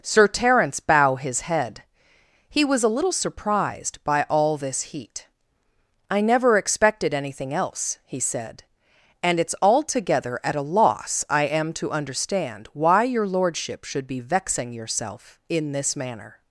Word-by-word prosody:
Sir 215 -1 +7
Terence 230 - +3
bow 145 -5 +5
his 130 -1 -3
head. 165 -1 -4 0.7
He 295 0 +3
was 275 -3 +1
a 230 - +5
little 295 +12 0
surprised 200 - -2
by 145 0 +2
all 155 0 +1
this 135 -2 -3
heat. - - -11 0.8
"I 200 +2 +1
never 240 +1 +5
expected 215 -3 +2
anything 140 -1 -6
else," 185 +3 -3
he - - -10
said. - - -4 0.6
"And 175 -1 +2
it's 165 0 -1
altogether 205 - +2
at 160 - -2
a 145 - -2
loss 190 +11 +2
I 150 0 +3
am 155 +2 -1
to - - -6
understand 130 - -4
why 170 +7 +4
your 230 -4 -1
lordship 185 -3 -2
should 140 -3 -6
be 130 -1 -7
vexing 125 -3 -2
yourself 115 -1 -7
in 155 -3 -3
this 140 0 -1
manner." 125 -7 -10
160 Hz, 150 wpm, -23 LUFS, 140-210 Hz, 0.8 s, Sir